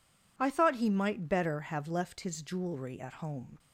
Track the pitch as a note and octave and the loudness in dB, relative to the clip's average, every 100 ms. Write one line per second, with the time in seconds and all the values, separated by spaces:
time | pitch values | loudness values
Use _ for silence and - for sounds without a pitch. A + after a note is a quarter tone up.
0 | _ _ _ - C4+ D#4 E4 B3+ A3+ G3 | _ _ _ 0 0 6 4 6 2 4
1 | G3 G#3 D#3 F#3 E3+ D3+ D3 D3+ D3 E3+ | 2 0 2 2 2 -2 -2 -4 -2 -2
2 | F3 - F#3 E3 D3 F#3 F3+ D3 C3 C3 | -2 -6 -8 -8 -6 -4 -2 -4 -6 -8
3 | B2+ - D#3 C#3+ B2 - _ | -10 -8 -6 -6 -8 -16 _